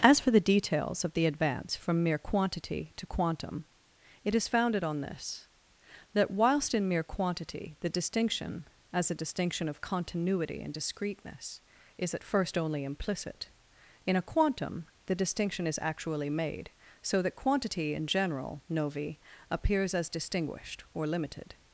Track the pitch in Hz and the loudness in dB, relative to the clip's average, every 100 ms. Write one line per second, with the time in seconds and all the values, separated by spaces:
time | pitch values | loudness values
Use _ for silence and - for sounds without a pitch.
0 | 233 285 - 220 175 202 - 151 - - | 10 8 8 6 8 4 4 0 0 -2
1 | 165 165 165 147 156 123 - - - 170 | -2 2 2 2 0 0 -4 -6 0 2
2 | 170 151 - 202 190 165 - 151 156 - | 2 0 0 0 0 -2 -6 -6 -6 -12
3 | - - 170 160 85 139 - _ _ _ | -6 0 0 -2 -6 -8 -10 _ _ _
4 | - - 208 220 - 233 240 208 165 147 | -20 -6 0 0 2 2 2 0 0 -4
5 | 139 - - - - _ _ _ - - | -6 -8 -10 -12 -16 _ _ _ -20 -20
6 | - 208 196 196 233 285 - 220 190 170 | -4 0 0 4 4 4 2 2 2 0
7 | 160 - 185 170 165 - 165 151 175 180 | -2 -2 -2 -2 -6 -8 -10 -4 -2 -2
8 | - 233 226 - - - - - _ 175 | -2 0 0 0 -4 -8 -10 -20 _ 0
9 | 180 165 156 - 175 - 156 147 - 185 | 0 -2 -4 -2 -2 0 -4 -4 -4 -4
10 | 170 175 175 190 156 - 143 151 - - | -2 -2 0 0 -2 -4 -8 -4 -6 -4
11 | 208 - 185 - - - _ - - - | -6 -6 -12 -12 -12 -14 _ -20 -20 -6
12 | 180 - - 202 180 175 160 147 139 143 | -4 -4 0 0 2 0 0 -2 -4 -4
13 | - 196 - - - - _ - - - | -4 -4 -6 -12 -16 -16 _ -20 -20 -8
14 | - 185 - 320 311 - - 135 160 _ | 0 0 2 4 4 2 -4 -6 -10 _
15 | - 185 190 - 202 - 165 147 156 156 | -4 0 0 0 0 0 -2 0 -4 -4
16 | 165 151 143 151 160 - - - - - | -4 -2 0 0 -2 -4 -10 -18 -20 -8
17 | - 196 185 - 262 277 226 180 151 151 | 0 2 2 0 0 2 0 -2 -2 -2
18 | 156 190 190 139 - 147 - 160 147 147 | 0 2 2 -2 -6 -10 -4 -2 0 -2
19 | 147 160 - - - - - 202 196 185 | -6 -8 -18 -20 -6 0 2 2 2 0
20 | 165 165 - 180 151 - - - - 170 | -2 -6 -2 -2 -2 -6 -12 -14 -10 -4
21 | 156 170 147 - - - - | -2 -2 -4 -8 -16 -20 -20